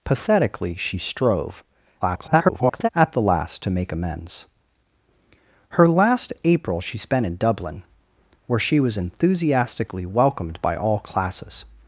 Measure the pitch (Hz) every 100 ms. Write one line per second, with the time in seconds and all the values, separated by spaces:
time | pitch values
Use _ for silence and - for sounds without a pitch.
0 | - - - 208 123 - 90 85 - 90
1 | - - 127 92 - - _ _ _ _
2 | 92 - - 160 180 - 127 - 226 170
3 | 160 127 101 85 80 - 104 90 90 82
4 | 87 78 85 - - _ _ _ _ _
5 | _ _ _ _ _ _ _ - 170 165
6 | 214 247 - - 165 175 - 85 - 104
7 | - 131 104 87 117 107 85 82 - _
8 | _ _ _ _ - 120 - 151 127 104
9 | 90 _ 175 185 165 131 120 - - 92
10 | 90 107 135 135 82 82 80 82 107 104
11 | - 101 92 - - - - -